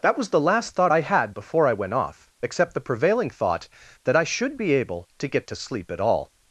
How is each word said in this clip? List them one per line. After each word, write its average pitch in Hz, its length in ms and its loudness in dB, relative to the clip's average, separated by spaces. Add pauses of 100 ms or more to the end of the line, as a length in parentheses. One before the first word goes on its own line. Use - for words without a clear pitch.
That 214 160 2
was 254 120 -4
the 175 120 4
last 202 320 0
thought 180 200 4
I 165 100 4
had 139 340 0
before 151 320 0
I 120 60 4
went 98 200 -4
off, 95 380 -6 (120)
except 170 320 -2
the 139 60 -2
prevailing 156 500 0
thought 87 380 -2 (360)
that 127 120 2
I 165 80 4
should 262 340 -4
be 202 160 0
able 95 360 -2 (100)
to 143 100 -6
get - 180 -2
to 107 80 -10
sleep 98 360 -10
at 87 100 -6
all. 95 300 0 (200)